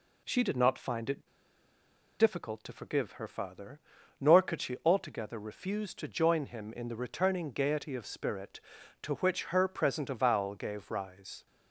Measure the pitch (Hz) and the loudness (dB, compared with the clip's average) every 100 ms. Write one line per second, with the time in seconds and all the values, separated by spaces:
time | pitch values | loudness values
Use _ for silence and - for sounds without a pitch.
0 | _ _ - 247 208 127 123 - - 117 | _ _ -2 0 0 4 2 2 -6 -4
1 | 113 139 _ _ _ _ _ _ _ _ | -4 -6 _ _ _ _ _ _ _ _
2 | _ _ 220 - - 110 - - - 143 | _ _ 2 2 -6 -8 -8 -12 -4 -2
3 | 110 - 113 - 95 92 104 143 _ - | -2 -8 -8 -6 -6 -8 -14 -14 _ -20
4 | - _ 139 175 185 156 - 123 165 190 | -20 _ 8 8 8 -6 -6 0 2 2
5 | - 117 107 113 107 - 190 208 208 - | 0 -8 -6 -6 -8 -8 -6 -4 -6 -8
6 | 139 104 160 165 123 113 104 120 120 113 | -10 0 2 2 -2 -8 -8 -6 -6 -4
7 | 123 - 190 185 160 117 139 151 - 127 | -6 0 0 0 -4 -2 0 0 -4 -8
8 | - - 131 101 98 - - - - _ | -8 -6 -4 -4 -8 -16 -20 -20 -20 _
9 | - 139 180 180 - 180 185 - 147 131 | -6 0 0 -2 0 0 0 2 0 0
10 | 139 120 127 107 98 101 113 104 - 107 | -4 2 4 4 0 -4 -6 -6 -4 -6
11 | 95 95 101 - _ _ _ | -6 -12 -16 -18 _ _ _